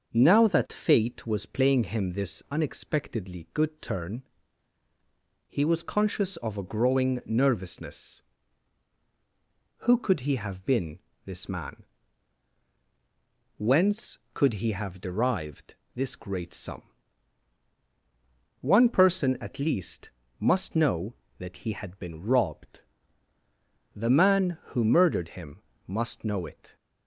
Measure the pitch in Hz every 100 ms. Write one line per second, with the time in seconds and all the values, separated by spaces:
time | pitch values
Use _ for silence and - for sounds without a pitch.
0 | _ 117 139 214 226 156 - - - 135
1 | 113 - 113 107 - - 135 135 98 107
2 | 95 92 98 - _ 151 156 - - 151
3 | - 113 95 90 80 - 156 _ - 98
4 | 85 120 _ _ _ _ _ _ _ _
5 | _ _ _ _ _ - 147 165 - 208
6 | 208 - 190 - 113 101 95 107 123 131
7 | 131 123 - 113 139 107 92 - 76 -
8 | - - _ _ _ _ _ _ _ _
9 | _ _ _ _ _ _ _ _ - 240
10 | - 165 127 127 101 95 - 123 82 80
11 | _ _ - 92 - 90 71 - - _
12 | _ _ _ _ _ _ _ _ _ _
13 | _ _ _ _ _ _ 107 143 202 208
14 | - - _ - 139 104 113 95 101 90
15 | 92 92 127 101 78 73 - _ _ 120
16 | 131 - 98 95 90 - - 71 _ _
17 | _ _ _ _ _ _ _ _ _ _
18 | _ _ _ _ _ _ 131 208 247 -
19 | 185 - 131 123 101 - 147 110 - -
20 | - _ _ _ 110 185 - 160 151 85
21 | 90 - _ _ 90 - 113 98 90 90
22 | 87 80 101 127 92 76 - - _ _
23 | _ _ _ _ _ _ _ _ _ 101
24 | 113 139 196 196 185 165 - 127 110 151
25 | 180 107 82 - 76 82 _ _ - 101
26 | 117 - 110 101 82 - - _ _ _